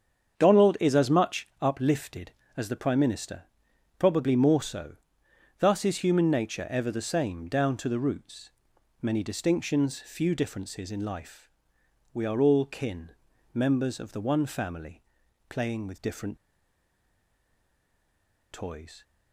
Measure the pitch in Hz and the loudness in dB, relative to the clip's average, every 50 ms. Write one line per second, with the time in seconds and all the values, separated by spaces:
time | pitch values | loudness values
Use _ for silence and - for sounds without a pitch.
0 | _ _ _ _ _ _ _ _ 156 180 208 202 202 196 180 - 165 147 127 143 | _ _ _ _ _ _ _ _ 6 8 8 8 8 6 4 2 0 4 4 4
1 | 135 120 151 175 180 - - - - _ _ _ 151 139 135 - 127 143 147 139 | 4 4 4 4 4 2 -2 -10 -12 _ _ _ -2 -2 0 0 0 0 0 0
2 | - - - 90 90 - _ _ _ _ _ - 117 101 123 - - 139 127 135 | -2 -14 -14 -14 -14 -14 _ _ _ _ _ -10 -6 -6 -6 -4 -2 0 2 2
3 | 147 127 98 - - - 87 90 - _ _ _ _ _ _ _ _ _ _ _ | 2 2 0 -4 -8 -12 -14 -16 -16 _ _ _ _ _ _ _ _ _ _ _
4 | - 190 160 160 131 131 131 123 131 143 160 151 - - - 98 80 76 85 _ | 2 4 4 4 0 2 2 4 6 6 4 4 0 -4 -10 -10 -12 -12 -18 _
5 | _ _ _ _ _ _ _ _ _ _ _ _ - 190 202 - - 196 180 - | _ _ _ _ _ _ _ _ _ _ _ _ 2 2 2 2 0 -2 -2 0
6 | - 180 175 175 170 160 151 123 110 110 - - 92 - 127 127 117 120 104 113 | 0 2 2 4 4 4 2 0 0 -4 -6 -10 -8 -4 -4 -2 -2 -2 -4 -4
7 | - - - 170 143 104 90 85 82 85 135 139 139 139 131 107 - 131 117 120 | -6 -2 -2 -2 -2 -2 -6 -8 -8 -4 -2 0 0 0 -2 -4 -4 -4 -2 0
8 | 135 143 95 - _ - - - - - _ _ _ _ _ _ _ _ _ _ | 0 -2 -4 -4 _ -20 -20 -20 -20 -20 _ _ _ _ _ _ _ _ _ _
9 | - 117 113 110 98 107 101 - - 170 175 170 - - 151 143 143 135 135 - | -4 -2 -2 -2 -2 -4 -8 -2 0 0 0 0 0 0 0 2 0 0 -2 -10
10 | - - - - 160 175 175 135 143 - - 104 95 - - - 95 92 107 101 | -16 -18 -6 -2 -2 -2 0 -2 -4 -4 -4 -12 -12 -10 -10 -12 -10 -8 -6 -6
11 | 104 104 95 85 80 - - - _ _ _ _ _ _ _ _ _ _ _ _ | -6 -6 -6 -8 -10 -14 -20 -20 _ _ _ _ _ _ _ _ _ _ _ _
12 | _ _ _ 120 113 107 110 117 139 143 143 139 135 139 - - 139 117 92 85 | _ _ _ -4 -4 -2 0 4 4 6 6 4 2 -2 -6 -8 -6 -6 -6 -8
13 | 82 85 - _ _ _ _ _ _ _ _ 117 123 139 139 127 131 131 117 - | -12 -16 -20 _ _ _ _ _ _ _ _ 0 2 2 2 2 0 -4 -6 -8
14 | 117 107 - 107 101 123 147 151 147 139 - - 110 87 87 82 80 78 85 _ | -12 -10 -10 -6 -2 -2 0 0 -2 -4 -4 -6 -6 -6 -6 -10 -12 -14 -18 _
15 | _ _ _ _ _ _ _ _ _ _ - 131 120 117 117 110 107 95 92 - | _ _ _ _ _ _ _ _ _ _ -6 -6 -4 -4 -4 -6 -8 -10 -12 -8
16 | - 110 - - - 101 - _ _ _ _ _ _ _ _ _ _ _ _ _ | -8 -8 -8 -6 -10 -10 -10 _ _ _ _ _ _ _ _ _ _ _ _ _
17 | _ _ _ _ _ _ _ _ _ _ _ _ _ _ _ _ _ _ _ _ | _ _ _ _ _ _ _ _ _ _ _ _ _ _ _ _ _ _ _ _
18 | _ _ _ _ _ _ _ _ _ _ - - 98 90 80 78 82 85 - - | _ _ _ _ _ _ _ _ _ _ -14 -10 -10 -10 -10 -12 -16 -20 -20 -20
19 | _ _ _ _ _ _ | _ _ _ _ _ _